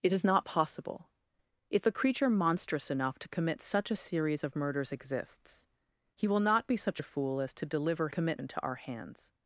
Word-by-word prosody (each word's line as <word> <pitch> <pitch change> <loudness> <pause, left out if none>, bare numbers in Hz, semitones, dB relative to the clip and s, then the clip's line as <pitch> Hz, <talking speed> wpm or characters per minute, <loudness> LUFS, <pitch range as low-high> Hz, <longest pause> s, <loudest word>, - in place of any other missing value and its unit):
It 185 - +5
is 190 -1 +2
not 195 -1 +5
possible. 160 - -2 0.6
If 205 - +2
a 225 - +6
creature 265 +4 +3
monstrous 165 - +1
enough 130 0 -1
to - - -7
commit 165 -3 -1
such 205 +2 0
a - - +2
series 155 -6 -1
of 145 -3 -4
murders 145 -2 -1
exists, 135 -2 -8 0.5
he 215 - 0
will 205 0 +4
not 215 +2 +4
be 255 - +3
such 195 -7 -3
a - - -3
fool 135 -1 -2
as 135 -1 -3
to - - -6
deliver 155 +1 0
commit 165 +1 -1
into - - -6
our 130 - -3
hands." 125 -2 -12
160 Hz, 195 wpm, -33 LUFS, 140-200 Hz, 0.6 s, a